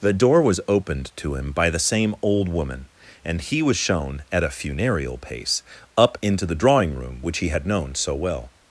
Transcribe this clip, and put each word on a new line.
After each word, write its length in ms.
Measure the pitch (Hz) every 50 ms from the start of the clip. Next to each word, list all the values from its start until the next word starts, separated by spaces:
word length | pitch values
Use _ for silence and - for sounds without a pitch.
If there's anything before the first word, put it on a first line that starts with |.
The 120 | 101 101 101
door 280 | 95 123 123 151 170
was 180 | 156 120 92 92 -
opened 480 | - 101 101 98 - 76 67 65 - _
to 180 | - - 73 69
him 160 | 67 67 69
by 180 | 69 80 85 85
the 80 | 80
same 380 | 82 - - 113 110 110 107 104 - -
old 260 | 104 101 101 98 87
woman, 380 | 85 85 76 67 62 65 67 - _ _ - - - - -
and 160 | 82 82 82
he 220 | 78 - 143 156
was 160 | 156 139 123
shown, 460 | - - - 95 80 71 67 69 73 73 _
at 120 | 92 90 80
a 60 | 73
funereal 720 | - - - 73 67 73 107 131 107 78 67 62 62 62
pace, 420 | - - 62 60 - - - - _ - - - - _ _
up 220 | - 117 120 - - -
into 240 | 104 101 90 101
the 80 | 82 85
drawing 400 | 76 107 131 143 131 98 80 71
room 240 | 64 62 64 64 62
which 160 | 67 85 -
he 120 | - 87 85
had 180 | 78 80 71
known 260 | 92 104 98 76 67 67
so 220 | - - 78 71
well. 360 | 69 85 90 80 64 60 - _ _ _ _